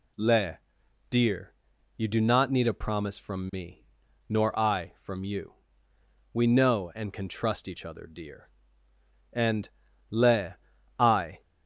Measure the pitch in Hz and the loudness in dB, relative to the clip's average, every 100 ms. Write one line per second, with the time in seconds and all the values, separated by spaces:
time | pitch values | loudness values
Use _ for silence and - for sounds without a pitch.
0 | _ - 107 117 92 - _ _ _ _ | _ -4 2 2 2 -10 _ _ _ _
1 | _ 123 117 90 92 _ _ _ _ - | _ 2 2 0 -10 _ _ _ _ -6
2 | 110 113 110 123 135 131 117 101 - 104 | -2 2 4 2 2 0 0 -2 -4 -2
3 | 101 - - 95 95 95 87 - _ _ | -4 -8 -10 -8 -6 -8 -10 -16 _ _
4 | _ _ _ 107 107 - 110 98 82 _ | _ _ _ 0 0 2 0 0 -4 _
5 | - 92 98 101 - _ _ _ _ _ | -10 -8 -6 -6 -8 _ _ _ _ _
6 | _ _ _ 117 120 123 131 113 87 107 | _ _ _ 0 4 6 4 2 -2 -8
7 | 107 - 98 - 113 104 - - 85 85 | -8 -6 -8 -4 -4 -4 -8 -12 -12 -14
8 | 82 80 76 - _ _ _ _ _ _ | -16 -14 -14 -16 _ _ _ _ _ _
9 | _ _ _ 123 117 107 104 _ _ _ | _ _ _ -2 0 0 -6 _ _ _
10 | _ 110 120 113 90 - _ _ _ - | _ 4 4 4 -2 -12 _ _ _ 2
11 | 120 104 82 - _ _ | 4 4 0 -12 _ _